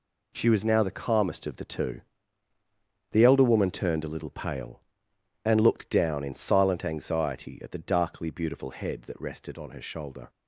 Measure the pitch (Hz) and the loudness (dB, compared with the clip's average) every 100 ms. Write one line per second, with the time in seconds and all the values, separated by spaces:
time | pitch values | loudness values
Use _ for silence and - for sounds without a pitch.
0 | _ _ _ - 117 107 110 110 98 - | _ _ _ 0 2 4 4 2 2 -2
1 | - 110 92 - 76 - - - 69 57 | 0 2 2 -2 -8 -8 -8 -2 -2 -4
2 | _ _ _ _ _ _ _ _ _ _ | _ _ _ _ _ _ _ _ _ _
3 | _ 107 120 135 127 113 95 - 92 80 | _ 6 8 8 6 6 2 0 0 0
4 | 76 78 76 - 87 71 58 57 _ _ | -2 -6 -8 -8 -6 -4 -8 -14 _ _
5 | _ _ _ _ 113 110 110 - - 101 | _ _ _ _ 2 4 2 -2 -2 0
6 | 82 73 71 65 - 98 95 90 87 78 | 0 -2 -4 -4 2 4 4 0 -4 -6
7 | - 82 76 65 - 65 - 82 - 90 | -4 -2 -2 -4 -10 -12 -10 -10 -2 0
8 | 85 - 82 78 82 73 67 - 95 67 | 0 -4 -8 -4 -4 -4 -10 -6 -6 -6
9 | - - 76 73 - 71 73 65 - 80 | -10 -8 -8 -8 -12 -10 -12 -12 -10 -8
10 | 73 64 60 _ | -8 -10 -16 _